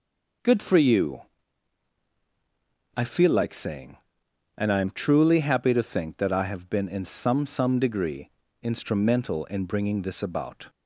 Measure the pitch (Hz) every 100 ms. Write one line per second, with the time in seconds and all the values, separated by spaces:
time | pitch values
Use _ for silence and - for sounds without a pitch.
0 | _ _ _ _ - 233 - 185 139 107
1 | 78 64 - _ _ _ _ _ _ _
2 | _ _ _ _ _ _ _ _ _ -
3 | 123 - 175 110 90 - 92 71 67 -
4 | _ _ _ _ _ - 107 98 95 -
5 | - 147 160 165 147 127 131 120 113 101
6 | 80 - 98 92 95 95 90 104 98 98
7 | 92 - 120 135 143 - 127 127 123 107
8 | 85 69 - _ _ _ 117 113 - 104
9 | 104 123 123 80 - 98 90 104 101 101
10 | 92 - 98 82 64 - - _